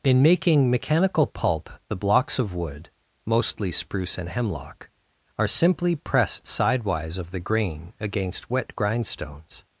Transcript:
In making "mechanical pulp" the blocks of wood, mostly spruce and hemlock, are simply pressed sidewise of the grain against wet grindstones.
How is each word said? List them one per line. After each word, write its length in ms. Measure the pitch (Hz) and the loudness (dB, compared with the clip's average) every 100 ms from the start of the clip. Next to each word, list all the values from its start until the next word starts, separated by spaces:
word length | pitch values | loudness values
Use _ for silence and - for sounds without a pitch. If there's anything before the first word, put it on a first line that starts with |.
In 200 | 135 127 | 4 6
making 480 | 147 175 - 151 131 | 6 6 4 4 4
"mechanical 560 | 123 - 156 185 - 139 | 2 0 0 2 2 0
pulp" 420 | - 98 82 - - _ | 2 0 0 -4 -20 _
the 80 | |
blocks 440 | 98 101 113 139 - | -4 2 2 2 -2
of 160 | 107 | -2
wood, 340 | 90 80 71 - _ _ _ | -2 -4 -6 -14 _ _ _
mostly 480 | - 113 - - 98 | 0 0 0 -4 -4
spruce 460 | - - 98 90 - | -4 -4 -4 -4 -6
and 120 | 85 | -6
hemlock, 600 | 95 113 76 73 - - _ _ _ _ - | -2 -2 -4 -8 -16 -20 _ _ _ _ -4
are 100 | 107 | -2
simply 480 | - 175 175 175 | 2 2 2 0
pressed 520 | 165 - 131 104 - - | -2 0 0 2 -2 -4
sidewise 720 | - 110 123 104 80 80 87 | 0 0 0 -2 -2 -2 -6
of 100 | 87 | -6
the 100 | 92 | -6
grain 540 | 87 110 101 78 82 _ | -2 0 0 -4 -12 _
against 500 | 110 104 92 - - | -6 -2 -4 -6 -4
wet 260 | 127 - | -4 -4
grindstones. 880 | - 104 117 113 - 71 73 78 - _ _ | -2 -2 0 -4 -6 -10 -10 -16 -20 _ _